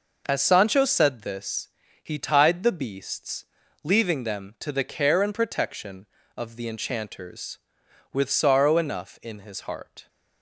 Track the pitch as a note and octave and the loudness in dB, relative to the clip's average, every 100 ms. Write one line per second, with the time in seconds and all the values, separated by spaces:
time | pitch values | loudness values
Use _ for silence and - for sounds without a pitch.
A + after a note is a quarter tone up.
0 | _ _ - C#3 - F3+ G#3+ C#4 C4+ - | _ _ -4 -2 4 6 6 4 2 4
1 | D3 B2 G#2 F#2+ - - - _ _ _ | 2 2 -6 -6 -6 -10 -10 _ _ _
2 | - D3+ - D3+ D3+ F3 A3 F3 B2 F#2+ | -8 -6 2 6 6 4 0 0 -6 -8
3 | - - - - _ _ _ _ D3 G#3+ | -10 -12 -10 -12 _ _ _ _ 0 2
4 | F#3+ D3 A2 G#2 G2 _ D3+ C3+ B2+ - | 2 -2 -2 -4 -8 _ -4 -4 -4 0
5 | C#3+ F3 G#3 G#3 A3+ - A#2 - G2+ F#2+ | 2 4 2 0 -2 0 -2 -4 -12 -12
6 | G#2 _ _ - A#2 A#2 A#2 A2 - A#2+ | -16 _ _ -8 -8 -6 -6 -6 -4 -4
7 | G#2+ - F#2 F#2+ - - _ _ _ _ | -6 -10 -12 -10 -12 -14 _ _ _ _
8 | _ C3+ C3+ - D3 C3+ C#3+ E3 D#3 F#2+ | _ -2 0 2 4 6 4 4 0 -6
9 | F#2+ - A#2 G#2 G2+ F#2+ - E2 - - | -8 -12 -12 -10 -12 -12 -8 -10 -10 -20
10 | _ _ _ _ | _ _ _ _